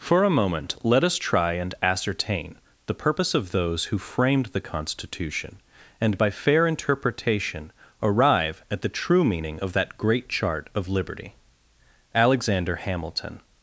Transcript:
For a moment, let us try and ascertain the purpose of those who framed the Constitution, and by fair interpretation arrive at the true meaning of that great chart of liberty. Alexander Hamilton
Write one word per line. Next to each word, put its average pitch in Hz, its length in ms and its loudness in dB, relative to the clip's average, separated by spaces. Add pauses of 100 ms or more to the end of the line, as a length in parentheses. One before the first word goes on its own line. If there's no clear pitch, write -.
For 180 200 4
a 202 100 2
moment, 92 480 0
let 120 220 4
us 175 140 0
try 85 360 0
and 87 300 -4
ascertain 90 720 -2 (300)
the - 80 -2
purpose - 420 -2
of 107 160 -2
those 85 400 0
who 107 60 0
framed 131 480 0
the 98 160 -6
Constitution, - 1000 -8 (380)
and 107 180 2
by 107 120 4
fair 151 380 2
interpretation 117 1040 -2 (280)
arrive 104 680 2
at 101 100 -4
the - 140 -4
true 175 300 2
meaning 80 340 0
of 95 140 -4
that 95 240 -2
great 113 320 0
chart 78 440 -2
of 95 140 -4
liberty. 95 480 -4 (800)
Alexander 110 640 2
Hamilton 85 640 -6 (220)